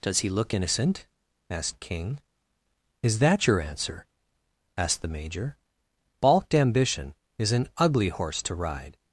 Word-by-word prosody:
"Does 95 -2 +2
he 105 - -2
look 110 +3 -1
innocent?" 110 - 0 0.4
asked - - -4
King. 105 +13 -7 0.8
"Is 110 -2 +2
that 180 +7 +5
your 100 - +5
answer?" 75 -2 -6 0.7
asked - - +1
the 80 -2 -7
major. 85 - -7 0.6
Balked 170 +5 +5
ambition 125 - +2 0.2
is 110 -1 +1
an 120 +2 +1
ugly 140 - +4
horse 85 - -3
to - - -3
ride. 75 -5 -7
110 Hz, 140 wpm, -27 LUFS, 85-135 Hz, 0.8 s, that